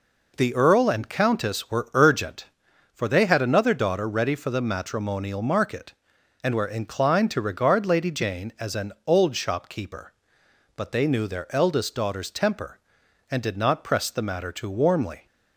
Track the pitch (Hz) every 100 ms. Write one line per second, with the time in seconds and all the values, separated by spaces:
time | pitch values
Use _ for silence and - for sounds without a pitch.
0 | _ _ _ - 127 123 143 208 247 110
1 | 110 - 220 240 110 98 - 113 - 127
2 | 151 120 80 - - _ _ _ _ _
3 | 113 143 208 156 123 160 226 156 104 92
4 | 107 107 120 143 139 127 117 95 - 113
5 | 104 98 98 101 120 190 208 - - _
6 | _ _ _ _ 131 117 104 113 107 -
7 | 135 175 220 - 104 90 127 202 196 170
8 | 170 151 107 90 104 - 110 104 101 -
9 | - 175 175 117 - 87 - - 95 60
10 | - _ _ _ _ _ _ - 104 117
11 | 147 123 107 90 85 135 180 147 - -
12 | 104 95 90 - 208 208 78 - _ _
13 | _ _ _ 131 113 98 117 156 - 123
14 | - - 104 92 90 - 104 98 156 180
15 | 98 80 _ _ _